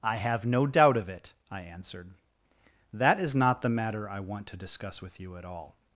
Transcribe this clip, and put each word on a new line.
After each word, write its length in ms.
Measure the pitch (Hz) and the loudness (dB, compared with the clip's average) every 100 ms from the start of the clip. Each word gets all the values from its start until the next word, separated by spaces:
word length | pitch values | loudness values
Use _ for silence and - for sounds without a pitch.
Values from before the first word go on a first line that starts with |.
"I 120 | 110 | -2
have 300 | 110 113 117 | -2 -2 0
no 200 | 117 123 | 2 2
doubt 320 | 139 156 151 120 | 4 8 8 6
of 120 | 92 | -2
it," 240 | 92 - _ _ | -12 -16 _ _
I 120 | 98 | -12
answered. 500 | 87 87 90 90 90 90 _ _ _ _ _ _ _ | -12 -14 -12 -14 -16 -20 _ _ _ _ _ _ _
"That 280 | 107 131 202 | 2 4 4
is 160 | 170 | 2
not 260 | 135 127 123 | 4 4 4
the 80 | 123 | 2
matter 400 | 117 113 107 104 | 0 -2 -4 -6
I 100 | 98 | -8
want 280 | 95 101 98 | -6 -8 -10
to 100 | 98 | -12
discuss 440 | 92 - 98 - | -10 -8 -8 -10
with 180 | 92 - | -14 -14
you 180 | 92 90 | -14 -12
at 80 | |
all. 300 | 90 87 76 _ _ | -12 -12 -14 _ _